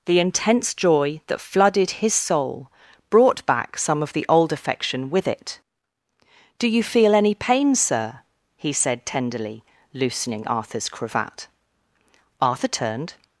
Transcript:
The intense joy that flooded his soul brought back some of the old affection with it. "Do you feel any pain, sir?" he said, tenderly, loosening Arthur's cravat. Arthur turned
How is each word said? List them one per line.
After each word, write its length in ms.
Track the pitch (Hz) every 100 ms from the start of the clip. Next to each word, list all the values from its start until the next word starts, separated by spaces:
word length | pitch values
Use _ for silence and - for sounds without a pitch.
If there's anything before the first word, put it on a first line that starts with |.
The 140 | - 175
intense 540 | 180 - - 240 233
joy 480 | - 180 151 143 156 -
that 140 | -
flooded 600 | - 185 196 196 185 -
his 140 | 220
soul 560 | - - 160 131 131 135 _ _ _ _
brought 340 | 220 254 -
back 320 | - 120 - -
some 240 | - 151
of 120 | 151
the 120 | 156 -
old 240 | 165 160
affection 580 | 156 - - - 127 135
with 160 | 185 143
it. 320 | - - - _ _ _ _ _ _ _ _ _ _
"Do 100 | 233
you 140 | 233
feel 320 | 214 240 214
any 220 | 208 208
pain, 400 | 208 - 254 285
sir?" 460 | 254 - 120 110 127 _ _ _ _
he 160 | 151
said, 320 | 139 139 120
tenderly, 580 | - 139 123 120 107 110 _ _ _
loosening 540 | 127 127 - - 107 110
Arthur's 420 | 117 107 92 -
cravat. 600 | - 113 113 - - - _ _ _ _ _ _ _ _ _
Arthur 260 | 131 123 -
turned 460 | - 117 113 165 - _ _